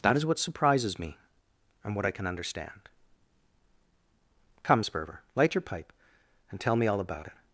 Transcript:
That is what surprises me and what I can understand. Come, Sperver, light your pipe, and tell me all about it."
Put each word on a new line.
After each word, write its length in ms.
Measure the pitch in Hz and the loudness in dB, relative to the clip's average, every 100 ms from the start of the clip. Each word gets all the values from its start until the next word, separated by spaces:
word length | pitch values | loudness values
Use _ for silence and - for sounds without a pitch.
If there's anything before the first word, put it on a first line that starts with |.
That 160 | 104 135 | 4 2
is 80 | |
what 140 | 156 160 | 2 -2
surprises 580 | - - 147 139 113 90 | -2 2 4 4 0 -4
me 200 | 82 - _ _ _ _ _ _ | -10 -12 _ _ _ _ _ _
and 120 | 101 | -6
what 100 | 101 | -2
I 60 | 98 | -2
can 160 | 92 92 | -2 -6
understand. 640 | 87 87 82 78 - - _ _ _ _ _ _ _ _ _ _ _ _ _ _ _ _ _ | -6 -8 -10 -12 -16 -20 _ _ _ _ _ _ _ _ _ _ _ _ _ _ _ _ _
Come, 200 | - 120 | 4 4
Sperver, 380 | 107 80 80 - _ | 4 -6 -8 -14 _
light 200 | - 160 | 2 2
your 60 | - | 2
pipe, 320 | - 87 - _ _ _ _ _ _ | -4 -10 -10 _ _ _ _ _ _
and 80 | 95 | -4
tell 160 | - | 2
me 120 | 117 113 | 4 2
all 120 | 101 | 0
about 280 | 87 78 80 | -4 -8 -10
it." 60 | - _ | -20 _